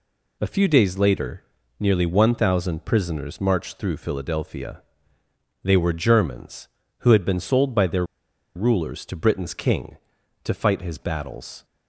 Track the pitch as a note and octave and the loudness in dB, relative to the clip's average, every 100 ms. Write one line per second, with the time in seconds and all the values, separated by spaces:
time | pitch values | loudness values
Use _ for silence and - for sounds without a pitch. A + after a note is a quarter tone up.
0 | _ _ _ _ G2+ - G3 D3 G2 F#2 | _ _ _ _ -4 0 4 4 4 2
1 | G2+ F#2+ B1+ - _ _ _ _ G2+ F#2 | 0 2 -4 -8 _ _ _ _ 0 2
2 | F2 F2+ A2 A#2 G2+ F2+ F2 D#2+ - A2+ | 2 4 2 2 2 2 -2 -6 0 0
3 | F2 D#2 C#2 - F#2+ F#2 - - G2+ D2+ | 0 -6 -6 -4 0 0 -2 -8 -4 -4
4 | - C#2 C#2 D#2+ D2 C#2+ A#1 - _ _ | -4 -6 -4 -4 -4 -8 -10 -12 _ _
5 | _ _ _ _ _ _ F#2+ F#2+ E2+ E2 | _ _ _ _ _ _ 2 2 2 0
6 | A2 A#2 D#2+ A#1+ - - - _ _ _ | 2 4 2 -6 -14 -18 -20 _ _ _
7 | B2 G#2+ F2 F2+ - C3 C#3 A2 F#2 F2+ | 4 4 4 -4 0 0 2 0 0 0
8 | F2+ _ _ _ _ E2+ A2+ G#2+ D2 B1 | -4 _ _ _ _ -2 0 0 -2 -8
9 | - E2 A2 - E2+ - C3+ E2+ A#1+ - | -10 0 0 0 -6 -4 -2 -2 -4 -18
10 | _ _ _ _ - G2+ G#2+ G2 F2 D2+ | _ _ _ _ -8 -2 0 0 -4 -6
11 | F2+ D#2+ C#2 A1+ - - _ _ | -6 -6 -6 -12 -16 -20 _ _